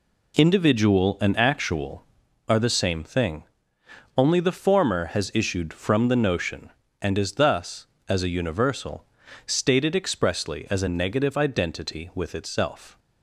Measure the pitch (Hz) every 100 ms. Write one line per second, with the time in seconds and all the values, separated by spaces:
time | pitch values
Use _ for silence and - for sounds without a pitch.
0 | _ _ _ - 160 196 165 117 107 95
1 | 95 - 101 98 120 147 - 80 69 -
2 | _ _ _ _ - 113 117 - 92 82
3 | 80 131 107 76 - _ _ _ _ -
4 | _ - 139 175 175 - - 196 147 87
5 | 85 104 95 113 104 90 80 - - 110
6 | 123 127 107 87 - - - _ _ _
7 | 101 98 101 - 147 92 - - - _
8 | - 95 90 87 85 82 135 - 78 76
9 | _ _ - - - - - 131 151 185
10 | - - 104 85 - 76 - 98 92 87
11 | 92 123 139 143 147 120 87 - 82 78
12 | 87 90 82 82 - - 87 - - _
13 | _ _